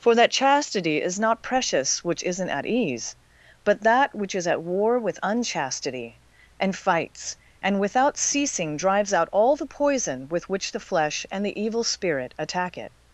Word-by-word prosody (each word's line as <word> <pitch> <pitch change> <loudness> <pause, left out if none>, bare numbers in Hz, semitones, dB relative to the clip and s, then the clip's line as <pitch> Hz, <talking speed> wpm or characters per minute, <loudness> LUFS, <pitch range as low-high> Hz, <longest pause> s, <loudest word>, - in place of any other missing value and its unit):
For 235 -1 +6
that 235 0 +7
chastity 250 - +3
is 180 +3 -3
not 225 +1 +1
precious 250 - +1
which 170 -3 -3
isn't 180 +1 -3
at 140 - -3
ease, 180 - -2 0.5
but 205 0 +2
that 240 +6 +4
which 200 -2 -5
is 180 -3 -3
at 165 - 0
war 205 +8 +1
with 205 -9 -4
unchastity, 130 - -3 0.4
and 195 0 0
fights, 170 -4 -2 0.3
and 195 +1 +1
without 255 +8 +2
ceasing 185 - 0
drives 200 +4 +2
out 165 -3 +3
all 240 +10 +5
the 320 - -6
poison 265 - -1
with 175 0 -4
which 195 +1 -3
the 230 - -6
flesh 150 -6 -1
and 195 +1 -4
the 200 0 -5
evil 225 +2 -2
spirit 135 - -1
attack 180 +4 -4
it. - - -12
195 Hz, 175 wpm, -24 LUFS, 165-230 Hz, 0.5 s, that